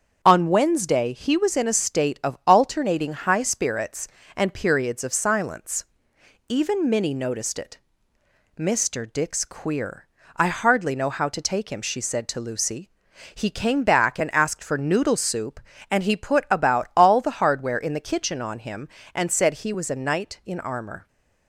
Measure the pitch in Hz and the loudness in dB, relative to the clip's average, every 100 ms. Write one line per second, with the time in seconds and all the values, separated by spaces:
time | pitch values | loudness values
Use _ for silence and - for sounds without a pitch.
0 | _ _ 190 180 170 190 311 330 175 135 | _ _ 6 6 6 4 4 2 2 2
1 | 120 127 - 311 403 285 233 220 - 170 | 2 -4 0 2 2 0 0 -2 0 0
2 | 147 - 139 127 - 190 269 - 240 160 | 0 -2 -6 -2 6 6 6 -2 -2 -2
3 | 151 151 - 196 254 - 139 110 110 - | -2 -4 0 0 0 -2 -2 -2 -6 -8
4 | - _ - - 196 - 190 143 123 120 | -16 _ -16 -4 -4 -2 0 0 0 -4
5 | 131 - 208 214 147 69 - - - _ | -6 -2 -2 -2 -4 -10 -8 -10 -10 _
6 | _ _ _ _ _ 254 311 403 294 220 | _ _ _ _ _ -2 0 0 0 0
7 | 175 135 127 113 110 - - - _ _ | 0 -2 -4 -4 -6 -8 -12 -18 _ _
8 | _ _ _ _ _ - 160 233 - 123 | _ _ _ _ _ -6 -2 -2 -4 -6
9 | 113 143 160 - - - 160 147 107 - | -6 -6 -4 -6 -8 -8 -4 -4 -6 -10
10 | _ _ - - 180 - 226 247 165 135 | _ _ -20 -2 -2 2 2 2 0 -2
11 | 135 - 147 - - 185 - 110 - 127 | -2 -2 -4 -4 -4 -4 -4 -8 -6 -6
12 | - 120 113 127 117 110 - 113 190 _ | -4 -4 -4 -8 -8 -6 -6 -6 -12 _
13 | _ - - - 208 - 226 277 214 147 | _ -20 -20 -4 -4 -2 0 2 4 4
14 | 117 - 156 151 151 - - 143 143 202 | 4 0 0 2 2 -2 -4 -4 2 2
15 | 269 160 - 117 110 - - - - 196 | 2 0 -2 -4 -6 -10 -20 -20 -4 -2
16 | 185 214 - 285 - 180 143 123 - - | 0 -2 0 0 2 2 4 2 0 6
17 | 180 226 247 - 160 139 131 120 151 151 | 8 6 2 0 2 2 -2 -2 -2 -6
18 | - 339 - 147 117 110 110 104 147 - | -4 -6 -4 -6 -6 -8 -10 -10 -12 -18
19 | - - 175 - 170 147 214 202 160 131 | -10 -4 -2 2 2 0 -8 -6 -6 -4
20 | 135 160 208 - - 180 127 123 107 - | -2 -2 -4 -14 -10 -8 -6 -8 -8 -14
21 | _ _ _ _ | _ _ _ _